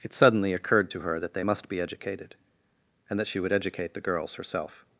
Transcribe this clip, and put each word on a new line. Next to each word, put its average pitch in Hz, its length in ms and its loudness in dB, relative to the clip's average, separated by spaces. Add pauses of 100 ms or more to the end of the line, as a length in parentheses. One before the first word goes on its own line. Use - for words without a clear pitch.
It - 100 -12
suddenly 107 400 6
occurred 95 380 2
to 90 100 -8
her 82 200 -4
that 87 140 -6
they 95 100 -2
must 101 260 0
be 92 120 -4
educated, 95 560 -8 (760)
and 101 100 -2
that 107 80 -2
she 101 120 -2
would 92 120 0
educate 95 420 -2
the - 80 -10
girls 82 340 -4
herself. - 500 -8 (140)